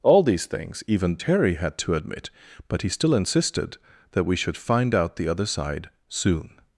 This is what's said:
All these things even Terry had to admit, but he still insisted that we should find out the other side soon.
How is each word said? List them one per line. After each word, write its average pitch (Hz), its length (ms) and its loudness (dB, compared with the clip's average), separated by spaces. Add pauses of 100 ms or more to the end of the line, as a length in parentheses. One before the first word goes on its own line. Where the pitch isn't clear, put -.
All 175 200 8
these 104 240 2
things - 400 -10
even 92 300 2
Terry 143 400 2
had 76 240 -4
to - 160 0
admit, - 360 -8 (380)
but 104 140 -2
he 101 60 -2
still 160 260 2
insisted 98 640 -2 (360)
that 95 100 0
we 87 140 2
should - 200 -4
find 120 380 0
out 85 220 0
the 82 120 -2
other 87 180 -2
side 73 420 -6 (180)
soon. - 520 -2 (180)